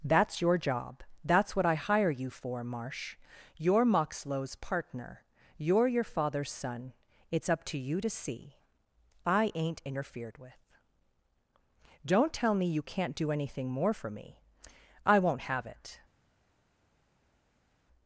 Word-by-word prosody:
That's 160 +9 +4
your 175 +1 +5
job, 135 -5 -4 0.2
that's 180 +6 +4
what 190 -2 +2
I 165 -1 +4
hire 205 +5 +3
you 130 -4 -4
for, 125 -1 -7
Marsh; 120 +2 -7 0.4
you're 185 +9 +5
Moxlow's 145 - 0
partner, 160 -9 -6 0.3
you're 185 +10 +4
your 240 -2 +2
father's 150 -7 -2
son, 125 -1 -8 0.4
it's 165 +1 -2
up 165 -1 +2
to 155 - -4
you 145 +7 -3
to 225 - -1
see 140 - -8 0.7
I 205 +4 +4
ain't 160 -1 -3
interfered 135 -5 -8
with. 130 0 -19 1.5
Don't 245 - +4
tell 225 -4 +2
me 185 -2 +1
you 160 -3 0
can't 175 +6 -4
do 155 -2 -1
anything 140 -3 -3
more 170 +12 +1
for 115 - -7
me. 105 0 -14 0.7
I 205 0 +8
won't 170 -8 +1
have 130 -3 -3
it!" 110 - -15
155 Hz, 135 wpm, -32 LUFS, 130-185 Hz, 1.5 s, I